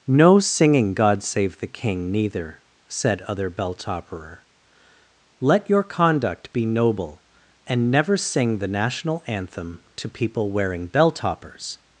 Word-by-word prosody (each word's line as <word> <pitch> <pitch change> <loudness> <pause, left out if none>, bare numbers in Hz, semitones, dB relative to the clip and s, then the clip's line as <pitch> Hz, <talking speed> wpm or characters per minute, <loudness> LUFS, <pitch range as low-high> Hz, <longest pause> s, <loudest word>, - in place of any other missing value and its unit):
'No 160 +9 +8
singing 150 - +4
"God 105 -2 +3
save 100 -2 -2
the - - -7
King", 90 -6 -5
neither,' 100 -6 -4 0.3
said - - -1
other 100 -2 -5
bell 90 +1 -5
topperer. - - -10 1.0
'Let 200 +11 +2
your 200 0 +4
conduct 165 -9 0
be 120 -2 -1
noble, 110 -8 -1 0.5
and 120 -1 0
never 155 +9 +3
sing 140 - 0
the 100 0 -5
National 130 - -3
Anthem 90 -5 -8 0.2
to - - -7
people 110 -3 -4
wearing 95 -4 -3
bell 160 - +4
toppers.' 160 - -7
115 Hz, 135 wpm, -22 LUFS, 95-150 Hz, 1.0 s, No